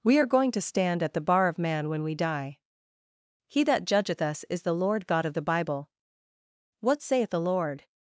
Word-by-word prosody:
We 240 +6 +6
are 295 - +6
going 260 +1 +4
to 210 -4 -2
stand 175 -2 0
at 155 - -2
the 165 - -2
bar 180 +4 +4
of 175 -1 -3
man 160 -3 -1
when 155 0 -3
we 155 0 -3
die. 145 -4 -3 0.9
He 290 +1 +2
that 280 -10 +2
judgeth 195 -3 +1
us 150 -1 -2
is 175 0 -4
the 175 - 0
Lord 190 +4 0
God 165 -2 +1
of 155 - -7
the 165 - -2
Bible. 155 -3 -2 0.9
What 270 +6 +1
saith 250 -6 +1
the 175 -2 -2
Lord? 165 -5 -2
175 Hz, 210 wpm, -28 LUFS, 155-205 Hz, 0.9 s, We